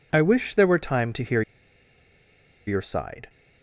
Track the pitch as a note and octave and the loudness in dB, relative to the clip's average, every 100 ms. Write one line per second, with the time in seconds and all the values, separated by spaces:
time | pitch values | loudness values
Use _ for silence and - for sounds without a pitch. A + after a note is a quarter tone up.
0 | _ D#3 D#3+ B3 - - F#3+ F3 - C3 | _ 0 4 2 2 2 4 4 0 -2
1 | A#2 - B2 A#2 A2 _ _ _ _ _ | -2 -6 -2 -2 -2 _ _ _ _ _
2 | _ _ _ _ _ _ - G2 - F#2 | _ _ _ _ _ _ -4 -4 -4 -8
3 | G1+ G1+ - _ _ _ | -8 -16 -20 _ _ _